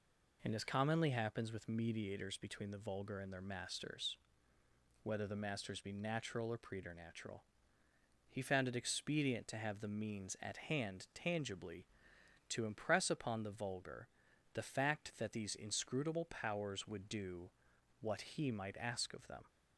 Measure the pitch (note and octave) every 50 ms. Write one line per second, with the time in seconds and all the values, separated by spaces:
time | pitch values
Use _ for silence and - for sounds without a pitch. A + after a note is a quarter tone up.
0 | _ _ _ _ _ _ _ _ - A#2 G#2+ G#2+ - - - C3 C3+ D3 D#3+ E3
1 | E3 D3 B2+ A#2+ A2 A2 - B2 A2+ A2 A2+ G#2+ - - A2+ A2+ A#2 A#2 A2 A2
2 | G#2+ G2 G2 G2 G2 F#2+ - - - G#2 - - G#2 G2+ G2+ G2+ G#2 G#2 F#2+ G2
3 | G2+ G2+ G#2 F#2+ G2 F#2+ F#2+ F2+ F#2 G2 G2 F2+ F2+ F#2 - - - - - -
4 | - - - - _ _ _ _ _ _ - - _ _ - _ _ _ _ -
5 | - A2 G#2+ G#2 G#2 G2 G#2 G#2 G#2 G2+ G2+ G2+ - - G2 F2+ - G2 G2+ G2+
6 | G#2 G#2+ A2 A2+ - - - A#2+ A#2 A2+ A#2 A#2 - - G2 F#2+ E2+ F2 E2+ E2+
7 | E2+ E2 - - - - F#2+ F#2+ - _ _ _ - _ _ _ - - _ -
8 | _ _ - _ _ - - C3+ C3 - C#3+ C3+ C3 B2+ B2 B2 - - - -
9 | - - D3 D#3 C#3+ C3+ B2 G#2+ G#2+ - - A2 A2 A2 G2+ G2+ G#2+ G#2 G#2 G#2+
10 | G#2+ G#2+ G#2 G2 F#2+ F#2 - - - G2+ G2+ - - - D#3 D3 A#2 G2 F#2+ F#2
11 | - - _ - - F3 F3 E3 C#3+ A#2 G2 F2 F2 F2+ E2 F2+ - - - -
12 | - - - - - - - - _ _ - - A2+ G#2+ G#2 - - - E3 F#3
13 | - - E3+ - - B2+ A2+ A2 G#2+ G#2+ G2+ G#2+ G#2+ G2 F#2+ F2+ - D2+ C2 A#1
14 | B2 _ _ - - - - _ _ - _ A2 - - - C3+ C3+ C#3+ D3+ -
15 | _ - - - A#2 G#2+ - A#2+ G#2+ G2 - - G#2 G#2+ G2+ - - - - C3
16 | D3 D#3+ D#3+ E3+ E3 - - - - A2+ G#2 G2+ G#2 G2+ G2 F#2+ - - G#2+ G2
17 | F#2+ G#2 - G#2+ G2 F#2 F2+ F2 F2 F#2+ _ _ _ - - - _ _ - _
18 | - A2 G2+ - - - - - D#3 C3 A2+ G#2 F#2+ G2 F#2+ - A2+ A#2+ A#2+ -
19 | - - - - - - - - - - _ _ _ _ _